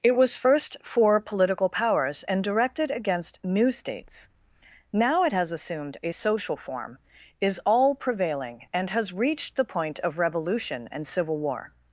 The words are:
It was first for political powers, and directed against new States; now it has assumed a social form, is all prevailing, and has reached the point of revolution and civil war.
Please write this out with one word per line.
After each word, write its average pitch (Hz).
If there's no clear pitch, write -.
It 202
was 254
first -
for 214
political 190
powers, 170
and 190
directed 240
against 185
new 196
States; -
now 262
it 294
has 180
assumed 151
a 170
social 214
form, 120
is 196
all 262
prevailing, 147
and 185
has 202
reached 262
the 262
point 156
of -
revolution 165
and 151
civil 160
war. 139